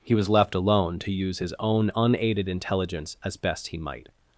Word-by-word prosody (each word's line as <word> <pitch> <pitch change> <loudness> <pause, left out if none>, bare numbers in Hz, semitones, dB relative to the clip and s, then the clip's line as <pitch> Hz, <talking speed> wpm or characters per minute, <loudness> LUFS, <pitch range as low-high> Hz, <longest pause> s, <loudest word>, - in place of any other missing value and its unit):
He 120 - +3
was 105 -2 +1
left 105 -2 +5
alone 95 -2 +2
to 100 +1 -5
use 95 -1 -3
his 90 - -5
own 110 -1 +2
unaided 115 -4 +2
intelligence 90 -4 -4
as - - -4
best - - -4
he 80 - -9
might. 70 -5 -10
100 Hz, 190 wpm, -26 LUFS, 90-105 Hz, -, left